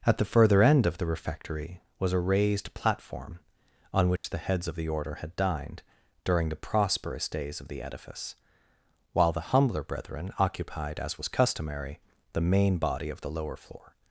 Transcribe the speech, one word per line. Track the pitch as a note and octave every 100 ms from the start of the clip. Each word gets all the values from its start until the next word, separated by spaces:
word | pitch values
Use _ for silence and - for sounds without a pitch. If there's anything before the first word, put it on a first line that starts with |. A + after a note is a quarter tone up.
At | - -
the |
further | G#2+ A#2 A2 G2+
end | A#2+ D3+ F#2
of | -
the |
Refectory | E2+ D#2+ - E2 - D#2 D#2 F2+ _ _
was | F#2
a | F2+
raised | F2+ G2 G#2 G2+ -
platform | - A2+ - - D2 - E2+ _ _ _ _ _
on | G2 F2+
which | F2+ -
the | E2
heads | - F#2 F2
of |
the | D#2+ D#2+
Order | D#2 D2
had | D2+ D#2+
dined, | - F#2+ D#2 - - _ _ _ _
during | - F2 D#2+
the |
prosperous | D#2 - G#2+ G2+ - E2 C2+ -
days | D#2+ C#2+ C#2+
of | C#2
the | C#2
edifice, | C2 B1+ - - - - _ _ _ _ _ _ _
while | - E2+
the | E2 -
humbler | C3+ C3+ E2+
brethren | - - - C#2 F2+ -
occupied, | F#2+ - E2 - D2+ D2+
as | C#2+ -
was | -
customary, | - B2 - D#2 C#2+ C#2 - _ _ _
the | E2
main | E2+ F#2+ G2+ F2+
body | D#2 C2+ D#2
of | C#2+
the | C#2+
lower | D#2+ D#2 C2
floor. | - G1+ - _ _